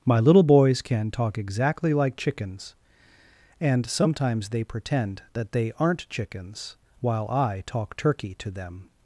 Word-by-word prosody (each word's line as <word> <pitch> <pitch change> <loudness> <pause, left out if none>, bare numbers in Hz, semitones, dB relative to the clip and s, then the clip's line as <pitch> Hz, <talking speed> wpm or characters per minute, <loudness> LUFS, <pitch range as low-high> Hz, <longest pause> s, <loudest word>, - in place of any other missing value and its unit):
My 120 -2 +4
little 160 +11 +9
boys 135 -4 +7
can 110 -4 -3
talk 115 -1 -3
exactly 140 - -1
like 140 -4 +1
Chickens, 100 -9 -6 0.9
and 130 -6 +1
sometimes 120 -5 0
they 115 0 -3
pretend 110 -1 -4
that 115 -3 -6
they 115 -2 -1
aren't 165 +2 0
Chickens, 100 -2 -9 0.3
while 110 -3 -2
I 120 -7 -1
talk 115 -4 -7
Turkey 120 -11 -2
to 105 - -8
them. 95 -1 -13
115 Hz, 145 wpm, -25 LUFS, 105-140 Hz, 0.9 s, little